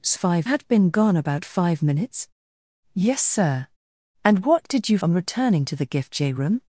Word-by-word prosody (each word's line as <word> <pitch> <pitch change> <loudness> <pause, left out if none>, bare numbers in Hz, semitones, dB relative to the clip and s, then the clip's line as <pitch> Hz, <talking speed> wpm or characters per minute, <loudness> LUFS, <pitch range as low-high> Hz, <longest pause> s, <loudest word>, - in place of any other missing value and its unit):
So - - +1
five 175 -1 -1
had 285 +2 -2
been 200 -7 +4
gone 215 -1 +3
about 145 -1 -3
five 175 -4 -1
minutes?"" 150 - -2 0.7
Yes, 235 +9 +1
sir."" 140 -10 0 0.6
And 205 -2 +4
what 330 +2 +2
did 260 -5 -1
you 215 -2 +3
on 160 +2 +1
returning 180 - 0
to 155 - -6
the 145 - -4
gift 135 -1 -5
j 140 -2 -1
room?" 180 - -2
180 Hz, 185 wpm, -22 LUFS, 150-215 Hz, 0.7 s, been